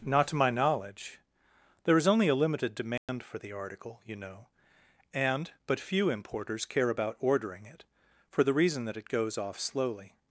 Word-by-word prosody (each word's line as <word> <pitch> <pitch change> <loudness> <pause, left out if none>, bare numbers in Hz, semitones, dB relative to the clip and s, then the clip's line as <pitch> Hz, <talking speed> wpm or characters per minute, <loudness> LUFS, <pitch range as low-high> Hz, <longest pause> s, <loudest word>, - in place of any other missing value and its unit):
"Not 140 +2 +4
to - - -4
my 135 -3 +5
knowledge. 120 -6 -1 0.6
There 165 -1 +6
is 165 - +3
only 210 0 +6
a 145 - +5
limited 145 -4 +1
demand 120 +2 -5
for - - -10
the 100 - -13
article, 100 +4 -11
you 110 -1 -11
know, 95 +2 -14 0.7
and 135 +4 0 0.2
but - - +1
few 190 -1 +1
importers 110 -2 -5
care 125 - +1
about 110 -1 -2
ordering 105 -7 0
it, - - -21 0.4
for - - +3
the 135 - +2
reason 150 -5 +2
that 110 0 -7
it 110 - -12
goes 110 -2 -1
off 100 -2 -6
slowly." 115 -8 -3
120 Hz, 180 wpm, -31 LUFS, 105-140 Hz, 0.7 s, There